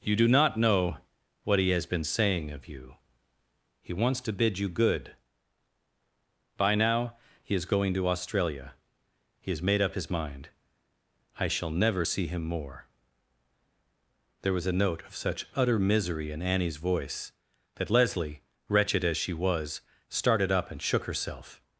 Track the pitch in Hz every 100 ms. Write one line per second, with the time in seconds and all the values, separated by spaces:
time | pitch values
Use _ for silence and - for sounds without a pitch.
0 | 104 104 117 131 151 110 113 98 90 78
1 | _ _ _ _ - 98 92 90 - 85
2 | 80 - 104 90 76 71 73 67 65 -
3 | _ _ _ _ _ _ _ _ - 90
4 | 120 131 - 98 113 92 98 85 113 80
5 | - - _ _ _ _ _ _ _ _
6 | _ _ _ _ _ - 101 104 110 117
7 | 120 - _ _ - 98 85 101 98 92
8 | 92 90 - 101 87 69 67 - _ _
9 | _ _ _ _ - 78 92 101 95 95
10 | 85 85 78 69 67 _ _ _ _ _
11 | _ _ _ - 92 - 82 80 110 92
12 | 82 - 80 87 82 85 71 64 - _
13 | _ _ _ _ _ _ _ _ _ _
14 | _ _ _ _ 95 92 87 90 98 82
15 | - - 95 85 - - 123 110 98 107
16 | 98 80 76 78 90 92 87 73 90 90
17 | 69 - - _ _ _ _ - 92 117
18 | 120 95 78 73 _ _ _ 104 104 92
19 | 87 78 - 82 92 85 76 - _ _
20 | _ - 127 110 95 95 - 73 - 110
21 | - 80 - 69 - - _